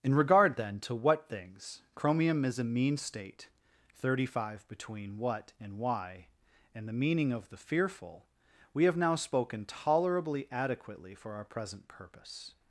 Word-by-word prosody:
In 135 +1 +3
regard, 185 +7 +8
then, 100 -3 -5
to 120 - -5
what 155 +6 +3
things 95 -3 -12
chromium 155 0 +2
is 125 -2 -1
a 125 - -1
mean 125 +5 +1
state, 105 -8 -9 0.4
thirty 130 -1 -1
five 105 -2 -6
between 105 -2 -11
what, 120 -3 -4
and 100 -2 -12
why, 95 -7 -4 0.5
and 110 -1 -11
the - - -8
meaning 145 +3 +2
of 110 -5 -6
the 95 - -17
fearful, 185 - -3 0.5
we 155 +5 +5
have 180 -1 +4
now 170 -1 +3
spoken 125 -9 -2
tolerably 155 - 0
adequately 120 -7 -5
for 105 +2 -13
our 105 0 -10
present 100 -3 -10
purpose. - - -15
125 Hz, 155 wpm, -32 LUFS, 105-150 Hz, 0.5 s, regard